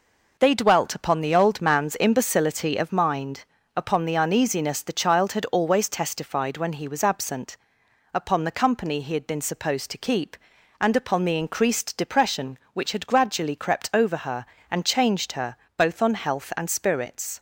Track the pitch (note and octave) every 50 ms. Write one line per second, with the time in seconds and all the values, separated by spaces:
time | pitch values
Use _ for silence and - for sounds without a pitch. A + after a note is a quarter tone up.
0 | _ _ _ _ _ _ _ _ B3 C#4 C#4 - A3+ G#3+ F#3 E3+ A2 - - -
1 | - F3 E3+ D#3+ D#3 D3+ D#3+ F3 G3 G#3+ G#3 - F3 D#3+ D3+ C#3+ D3 D3+ - -
2 | F#3 A3 A3+ B3+ A#3+ - - F3 D#3 D#3 - - - D#3 D3 - E3+ - F#3+ F#3
3 | E3+ D#3 C#3+ C#3 C3+ C#3 C3+ - - _ _ _ _ _ _ F#3 - - G3+ F3
4 | E3 E3 E3 E3 D#3+ D#3+ F#3 A#3 C4 A3+ - F3 D3+ D3 C#3 - - - - -
5 | - F3+ E3+ F3 F#3+ G3 - G#3+ - - - F#3 E3+ D#3+ F#3 G3+ G#3 - - -
6 | E3+ - - - D3 - - C#3 C3+ C3+ C3+ D3+ E3 E3+ D#3+ C#3+ D3+ C#3 C#3+ D3
7 | - G3+ F#3+ - - - C#3 B2+ - - - _ _ _ _ _ _ _ _ _
8 | _ _ - F3 _ - G3 E3+ D#3+ E3 - - A#3+ B3+ B3 - - D#3+ D3 D3
9 | C3+ C#3 E3 D3+ C3 - D#3+ D3+ - - E3 _ - D#3+ C#3 C3+ - - - -
10 | - - A#3+ F#3+ C#3+ - - - _ _ _ _ _ _ _ _ - A3 A3+ B3+
11 | - - G3 F3 F3+ F3 E3 D#3+ D#3 - - - A3+ A#3+ A3+ - - - - -
12 | E3+ _ - C#4 C4+ - - - C3+ C3 C3+ _ _ _ _ - - - - G3+
13 | - - A#3 C4 C4 G#3 - - E3 D3+ D3 _ - - D#3+ - - - - A3
14 | A#3 G3 E3 D3+ - C#3+ B2 B2 B2 - _ _ _ _ F3 F3+ F3 - - B3+
15 | B3+ A#3 G3+ F3 - - - C#3 B2 A#2+ A2+ _ _ _ _ - E3 E3 E3+ -
16 | A3+ A3+ A3 G3+ - D3+ C3+ C#3+ - - - - E3+ E3 - - - G3+ E3 C3
17 | A#2+ - _ - - - - -